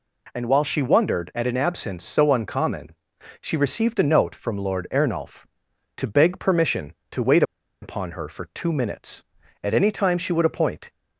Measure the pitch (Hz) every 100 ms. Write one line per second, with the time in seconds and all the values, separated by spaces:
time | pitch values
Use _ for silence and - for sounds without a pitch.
0 | _ _ - 123 120 135 147 156 127 196
1 | 190 90 85 120 120 123 156 175 - 90
2 | - - 151 127 104 135 151 82 76 -
3 | _ _ - - - 151 135 - 226 220
4 | 147 151 85 - - 101 98 92 87 135
5 | 147 85 71 - _ _ _ _ _ -
6 | 117 143 175 180 - 170 165 98 76 -
7 | _ - 117 160 - _ _ _ - 107
8 | 90 85 78 - 90 - 170 151 113 -
9 | - - _ _ _ _ 202 208 208 208
10 | 190 175 - 170 160 - 147 76 - _
11 | _